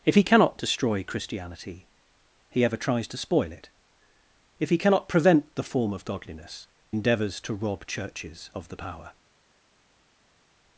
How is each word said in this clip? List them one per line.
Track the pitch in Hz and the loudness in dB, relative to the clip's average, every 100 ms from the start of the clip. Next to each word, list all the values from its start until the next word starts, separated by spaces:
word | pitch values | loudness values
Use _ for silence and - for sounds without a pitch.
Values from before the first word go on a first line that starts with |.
If | - | 6
he | 202 | 4
cannot | 185 226 185 - | 6 6 6 2
destroy | - - 120 101 | -6 0 0 0
Christianity, | 92 107 - 104 87 87 107 87 _ _ _ _ _ _ _ | -4 -8 -8 -10 -10 -12 -14 -16 _ _ _ _ _ _ _
he | 123 | 0
ever | 120 113 | 0 0
tries | - 120 110 | -2 -2 -4
to | 127 | -10
spoil | - 170 85 | 0 0 0
it. | 82 - _ _ _ _ _ _ _ _ _ | -8 -20 _ _ _ _ _ _ _ _ _
If | 151 | -2
he | 170 | 2
cannot | 202 196 - | 4 2 2
prevent | 170 170 156 - | 4 6 6 2
the | - | -10
form | - 131 113 | -4 -2 -2
of | 98 | -4
godliness, | - 98 - 78 - - - _ _ | -8 -10 -10 -16 -16 -18 -20 _ _
endeavours | 110 113 113 107 - | -2 0 2 0 -6
to | - | -8
rob | 104 107 98 - | -4 -4 -6 -8
Churches | - 98 - 82 78 - | -10 -10 -10 -14 -16 -14
of | 95 87 | -14 -12
the | - | -12
power. | 95 85 - _ _ _ _ _ _ _ _ _ _ _ _ _ _ _ _ | -12 -12 -16 _ _ _ _ _ _ _ _ _ _ _ _ _ _ _ _